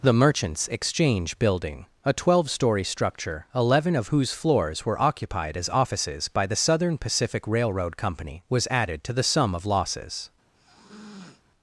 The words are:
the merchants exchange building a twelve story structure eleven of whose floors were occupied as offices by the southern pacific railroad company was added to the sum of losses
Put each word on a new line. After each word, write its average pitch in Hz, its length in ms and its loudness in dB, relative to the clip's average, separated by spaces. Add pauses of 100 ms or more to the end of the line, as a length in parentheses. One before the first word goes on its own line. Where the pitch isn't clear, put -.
the 131 100 6
merchants 123 560 2
exchange 113 680 0
building 85 480 0 (180)
a 139 80 0
twelve 175 380 2
story 107 340 2
structure 90 680 -4
eleven 139 420 2
of 117 120 -2
whose 143 260 2
floors 98 540 0
were 107 160 -2
occupied 87 560 -2
as 85 120 -4
offices 101 600 -2
by 101 180 0
the 104 80 -2
southern 165 420 2
pacific - 480 -2
railroad 101 520 0
company 80 520 -6
was 123 220 2
added 107 320 -2
to 123 100 -6
the 123 120 0
sum 117 300 2
of 87 100 -6
losses - 680 -2 (1300)